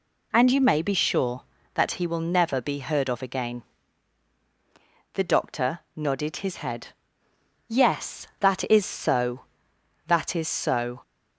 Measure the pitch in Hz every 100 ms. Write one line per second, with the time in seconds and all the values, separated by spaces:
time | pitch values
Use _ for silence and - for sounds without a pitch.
0 | _ _ _ 226 247 269 254 156 165 190
1 | - 165 123 123 _ _ _ - 156 -
2 | 175 165 165 180 170 131 120 143 131 151
3 | 135 123 123 131 120 120 _ _ _ _
4 | _ _ _ _ _ _ _ _ _ _
5 | _ - 180 156 - - 131 170 _ -
6 | 151 135 151 - 196 - 139 120 - _
7 | _ _ _ _ _ _ _ 226 233 147
8 | - - - _ 196 185 - 214 - -
9 | - 127 123 123 _ _ _ _ _ _
10 | 156 170 - 170 160 - - 123 120 127
11 | _ _ _